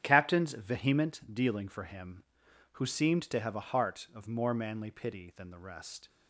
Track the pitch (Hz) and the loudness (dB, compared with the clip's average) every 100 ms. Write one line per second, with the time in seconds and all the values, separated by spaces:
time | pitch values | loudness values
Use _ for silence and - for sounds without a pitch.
0 | - 143 151 175 160 117 104 123 131 139 | 8 6 8 2 2 -4 -4 0 2 4
1 | 156 - - 107 127 104 101 - 95 98 | 2 -4 -10 0 0 0 -6 -8 -10 -10
2 | 92 90 _ _ _ - _ - 131 - | -12 -14 _ _ _ -20 _ -4 -4 2
3 | 156 170 - 120 110 104 - 127 104 - | 4 4 2 -2 -2 -6 0 0 0 -4
4 | - 113 98 117 120 117 110 110 107 - | -16 -14 -6 0 2 2 -2 -4 -8 -6
5 | 120 101 87 - 90 87 95 85 - - | -8 -8 -14 -14 -14 -12 -14 -14 -14 -16
6 | - _ | -18 _